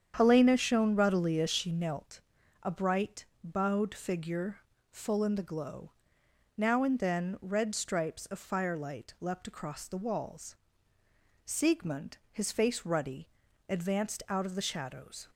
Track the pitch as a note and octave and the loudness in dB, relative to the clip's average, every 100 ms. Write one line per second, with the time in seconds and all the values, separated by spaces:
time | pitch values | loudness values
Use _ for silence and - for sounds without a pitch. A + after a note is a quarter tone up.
0 | _ - A#3 B3 B3 B3+ - A#3 A3 G3+ | _ 6 10 10 10 6 4 2 4 4
1 | G3+ F#3+ E3+ D#3+ D#3+ - F3+ E3+ E3+ C#3+ | 4 4 2 0 0 -2 -2 -2 -2 -4
2 | - - _ _ _ _ G3 E3 F#3+ F#3 | -10 -20 _ _ _ _ -6 -2 0 0
3 | G#3+ - - _ F3 F#3+ G3 G3+ G#3 - | -2 -8 -20 _ -8 -2 0 2 0 -4
4 | - F3 D#3+ E3+ F#3 G3+ _ _ _ - | -4 -4 -2 -4 -4 -8 _ _ _ -10
5 | - G#3 G#3 G3+ F3 D#3+ C#3 - E3 _ | -2 0 2 0 -2 -6 -6 -10 -16 _
6 | _ _ _ _ _ - G#3+ B3 C4+ C4 | _ _ _ _ _ -2 2 2 2 2
7 | F#3 F3 F3+ F#3+ F#3 G#3 G#3+ - - F3+ | 2 0 -2 -6 -2 -2 0 -4 -2 -2
8 | D#3+ - - G3 - F#3+ F#3 E3 C#3+ C3+ | -2 -6 -12 -12 -4 -2 0 -2 -6 -10
9 | - - F3 F3+ - - D#3+ D3 - F#3 | -14 -8 -6 -6 -8 -10 -10 -10 -8 -6
10 | A3+ F#3 C3 - - - _ _ _ _ | -2 -4 -4 -12 -18 -18 _ _ _ _
11 | _ _ _ _ - - D#4 E4 E3 C#3 | _ _ _ _ -8 0 2 2 -2 -6
12 | - - _ - G3+ - A3+ - E3+ E3 | -8 -16 _ -6 -4 2 2 0 0 0
13 | C#3+ C3+ E3 _ _ _ - F#3 F3 G3 | 0 -10 -14 _ _ _ -6 -4 0 -2
14 | G#3 - - F#3+ F#3+ F#3 - F3 C3 C#3 | -2 -6 -4 -4 -2 -4 -4 -6 -8 -12
15 | - - - | -16 -18 -18